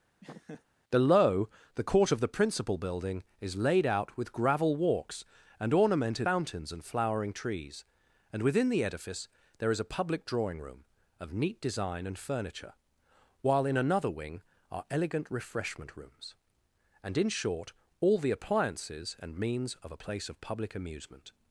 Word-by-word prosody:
Below, 125 - +7 0.3
the - - -2
court 195 -1 +5
of - - +2
the - - +2
principal 205 - +1
building 95 0 -4 0.2
is 95 -2 -6
laid 180 - +4
out 100 +4 0
with 120 -2 -5
gravel 145 +5 +3
walks, 175 +2 0 0.3
and 110 +4 -1
ornamented 170 - +4
fountains 150 - -1
and 85 -2 -11
flowering 110 -2 -1
trees; 90 - -7 0.5
and 110 - -3
within 220 - +4
the 235 - +3
edifice - - -6 0.3
there 110 0 +2
is 110 - 0
a 110 - -5
public 170 -4 -2
drawing 105 -10 -2
room, 70 -1 -14 0.3
of - - -12
neat 165 - -2
design 95 - -3
and 95 0 -7
furniture; 115 -9 -6 0.7
while 135 +1 +4
in 135 -1 +1
another 175 - +3
wing 80 0 -10 0.3
are - - -7
elegant 155 0 -1
refreshment 120 -2 -6
rooms, - - -14 0.7
and, 95 -1 -7
in 220 - +3
short, - - -3 0.3
all 200 +5 +6
the 140 -7 +1
appliances 200 - -2
and 85 0 -11
means 120 +2 -2
of 80 - -16
a 80 - -14
place 105 -1 -6
of - - -14
public 110 -1 -6
amusement. 75 -8 -11
115 Hz, 155 wpm, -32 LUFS, 95-155 Hz, 0.7 s, Below